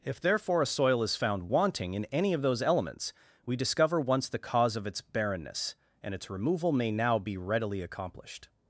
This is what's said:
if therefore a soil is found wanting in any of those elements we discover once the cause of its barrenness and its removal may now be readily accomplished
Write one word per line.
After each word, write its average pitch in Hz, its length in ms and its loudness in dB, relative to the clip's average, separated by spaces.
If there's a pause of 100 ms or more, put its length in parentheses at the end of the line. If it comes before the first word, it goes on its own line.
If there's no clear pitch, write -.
if 135 160 -6
therefore 180 420 2
a 143 40 4
soil 131 380 2
is 104 120 0
found 101 360 -2
wanting 127 440 2
in 104 120 -2
any 185 280 0
of 147 80 0
those 127 220 2
elements 117 500 0 (340)
we 123 100 -2
discover 156 440 2
once 131 280 2
the - 100 -6
cause 120 380 2
of 104 100 -4
its 101 140 -6
barrenness 95 760 -4 (280)
and 101 120 -6
its - 140 -10
removal 156 440 0
may 120 200 2
now 113 260 2
be 98 200 -4
readily 101 420 -2
accomplished - 680 -10 (220)